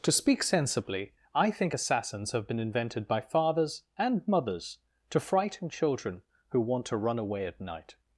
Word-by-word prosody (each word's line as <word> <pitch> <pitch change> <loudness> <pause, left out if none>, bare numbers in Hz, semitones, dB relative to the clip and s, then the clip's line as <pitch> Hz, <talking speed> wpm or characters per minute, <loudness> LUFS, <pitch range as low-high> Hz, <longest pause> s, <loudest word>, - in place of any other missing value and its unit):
To - - +4
speak 275 -4 +5
sensibly, 120 - +1 0.2
I 210 - +5
think 195 -7 -1
assassins 105 -5 0
have 115 -5 -2
been 115 0 -2
invented 110 -1 -3
by 110 -1 +2
fathers 160 -1 +1
and 240 -6 +1
mothers 130 - 0 0.3
to - - +4
frighten 190 -2 0
children 135 - -2 0.3
who 125 - +3
want 125 +2 -1
to 115 - -1
run 115 +2 0
away 100 -2 -3
at - - -10
night. - - -11
125 Hz, 170 wpm, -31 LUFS, 110-170 Hz, 0.3 s, speak